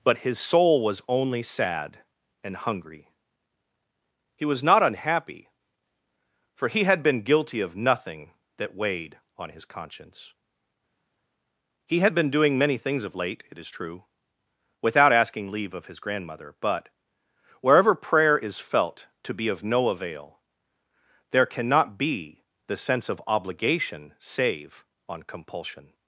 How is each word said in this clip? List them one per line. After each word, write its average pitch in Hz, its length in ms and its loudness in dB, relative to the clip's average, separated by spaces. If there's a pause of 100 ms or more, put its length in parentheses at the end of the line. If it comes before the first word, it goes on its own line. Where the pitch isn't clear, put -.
But 117 160 2
his 127 200 -4
soul 170 440 4
was 104 240 -2
only 127 360 -2
sad 85 540 -4 (460)
and 98 120 -10
hungry. 80 540 -8 (1300)
He 151 100 -6
was 139 180 -2
not 185 180 6
unhappy, 143 680 -4 (1040)
for 131 120 -4
he 202 180 0
had 180 180 2
been 135 180 2
guilty 131 400 0
of 87 140 -4
nothing 92 560 -2 (260)
that 104 180 -8
weighed 92 420 -6 (200)
on 82 140 -10
his 78 140 -18
conscience. - 680 -18 (1500)
He 170 160 0
had 196 120 4
been 160 160 2
doing 147 280 2
many 139 200 2
things 135 280 -4
of 92 100 -10
late, 92 340 -6
it - 100 -20
is 82 100 -16
true, 87 340 -12 (800)
without 135 320 6
asking 107 380 0
leave 101 220 -6
of 87 120 -10
his - 160 -18
grandmother, 80 580 -8
but 95 300 -4 (720)
wherever 175 340 6
prayer 156 420 4
is 107 200 -6
felt - 500 -2 (160)
to - 120 -8
be 110 140 -2
of 98 140 -4
no 120 260 0
avail, 82 500 -8 (920)
there 127 160 4
cannot 120 500 0
be 104 460 -6 (240)
the 101 100 -4
sense - 320 -2
of 98 180 -4
obligation 95 920 -4
save 87 680 -4 (220)
on 82 160 -10
compulsion. 82 680 -14 (200)